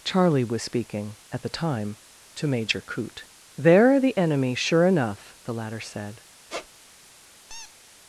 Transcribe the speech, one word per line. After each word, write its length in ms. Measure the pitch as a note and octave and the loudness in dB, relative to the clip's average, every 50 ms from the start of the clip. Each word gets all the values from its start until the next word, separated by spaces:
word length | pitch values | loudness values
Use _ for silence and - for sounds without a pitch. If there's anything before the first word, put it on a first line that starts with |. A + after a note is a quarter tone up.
| - | -10
Charlie 400 | - - F#3 F3+ F3 D3+ C3+ B2 | -2 2 2 4 4 4 2 0
was 200 | A2 A#2 A2+ | 0 -4 -6
speaking, 540 | - - - B2 G#2+ - - G#2 G#2 G#2+ G#2+ - - - | -6 -4 -4 -4 -4 -4 -8 -8 -8 -8 -12 -16 -14 -10
at 120 | - A#2+ | -10 -8
the 80 | - A#2 | -8 -8
time, 480 | - - E3 E3 C3+ A2+ G#2 G#2 G#2 - - - - - - - - | -8 -4 -4 -4 -2 -4 -4 -6 -10 -12 -18 -20 -20 -20 -20 -20 -12
to 120 | - - | -6 -4
Major 340 | D3+ C3 A#2 A2+ G#2 - F#2+ | -2 -2 -2 -2 -4 -6 -8
Coote. 440 | - - - - A2 - - - - - - - - - - | -8 -8 -8 -8 -8 -10 -12 -18 -20 -20 -20 -20 -20 -20 -14
"There 380 | - C3 E3 E3+ G3 A#3 B3+ C#4 | 2 6 6 8 8 8 6 4
are 60 | C#4 | 4
the 160 | C4 C4 - | 2 2 2
enemy, 380 | G3 F3 D#3+ D3 C#3 C3 B2+ B2 | 2 0 2 2 0 0 0 -2
sure 320 | - - - E3+ E3 F3 | -4 -2 0 2 4 4
enough," 500 | F#3 F#3+ D#3+ B2 A2 G2 - - - - - - | 4 4 2 2 0 -4 -10 -14 -20 -20 -16 -10
the 100 | - A#2 | -10 -8
latter 260 | A2+ A2+ A2 A2+ A2 | -8 -8 -8 -10 -10
said. 420 | - - - - G#2 G#2 G#2+ A2+ - - - - - - - F4 - - - - - - - - - - - - - - - - - - A5+ A5+ G#5+ - - - - - - - - | -12 -12 -12 -12 -12 -12 -14 -16 -20 -20 -20 -20 -18 -14 -14 -14 -14 -14 -20 -20 -20 -20 -20 -20 -20 -20 -20 -20 -20 -20 -20 -20 -20 -20 -18 -18 -18 -20 -20 -20 -20 -20 -20 -20 -20